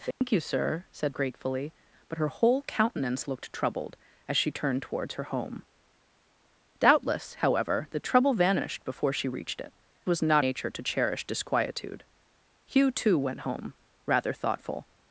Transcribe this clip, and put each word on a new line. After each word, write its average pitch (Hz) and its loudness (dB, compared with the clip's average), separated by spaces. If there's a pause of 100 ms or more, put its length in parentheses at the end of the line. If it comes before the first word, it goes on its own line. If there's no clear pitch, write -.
"Thank - -2
you, 190 4
sir," 139 0
said 143 -2
Gratefully; 135 -4 (340)
but 160 -6
her 151 2
whole 254 4
countenance 135 0
looked - -6
troubled, - -4 (320)
as 147 0
she 151 0
turned 135 0
towards - -4
her 139 -4
home. - -4 (1120)
Doubtless, - 4
however, 110 0
the 151 -4
trouble 254 4
vanished 185 0
before 139 -2
she - -4
reached - -6
it, - -12 (360)
was 170 2
not 151 4
nature 127 -2
to - -10
cherish 110 -2
disquietude. - -4 (600)
Hugh 269 4
too 190 4
went 131 -2
home, - -6 (300)
rather 131 2
thoughtful. - -4 (220)